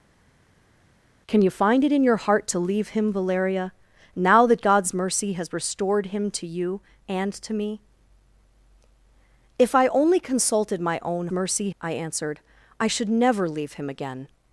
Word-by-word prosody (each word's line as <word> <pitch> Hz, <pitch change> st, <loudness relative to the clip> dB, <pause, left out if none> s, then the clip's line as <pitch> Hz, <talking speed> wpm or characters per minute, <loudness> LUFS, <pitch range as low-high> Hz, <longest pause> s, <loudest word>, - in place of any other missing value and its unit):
Can 215 Hz, -2 st, +4 dB
you 190 Hz, -, +5 dB
find 210 Hz, +9 st, +3 dB
it 295 Hz, -, +3 dB
in 285 Hz, -2 st, +4 dB
your 240 Hz, -3 st, +4 dB
heart 205 Hz, +2 st, +1 dB
to 180 Hz, -, 0 dB
leave 195 Hz, +3 st, -2 dB
him, 215 Hz, 0 st, -1 dB
Valeria, 185 Hz, -1 st, -2 dB, 0.4 s
now 200 Hz, +6 st, +7 dB
that 235 Hz, -2 st, +3 dB
God's 200 Hz, -2 st, +3 dB
mercy 190 Hz, +2 st, -1 dB
has 175 Hz, -3 st, -8 dB
restored 200 Hz, +4 st, -2 dB
him 205 Hz, +1 st, -4 dB
to 175 Hz, -, -6 dB
you 180 Hz, +3 st, -5 dB, 0.3 s
and 195 Hz, +1 st, -3 dB
to 220 Hz, -, -10 dB
me?" 210 Hz, 0 st, -5 dB, 1.8 s
"If 250 Hz, -3 st, +4 dB
I 260 Hz, -1 st, +7 dB
only 315 Hz, +9 st, +4 dB
consulted 215 Hz, -, 0 dB
my 170 Hz, -1 st, -2 dB
own 175 Hz, +1 st, -5 dB
mercy," 190 Hz, +2 st, -1 dB
I 165 Hz, -1 st, -6 dB
answered, 155 Hz, -2 st, -5 dB, 0.4 s
"I 225 Hz, -, +2 dB
should 225 Hz, 0 st, -1 dB
never 225 Hz, -5 st, +2 dB
leave 150 Hz, -2 st, -7 dB
him 145 Hz, -2 st, -8 dB
again." 135 Hz, 0 st, -10 dB
195 Hz, 155 wpm, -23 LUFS, 175-215 Hz, 1.8 s, now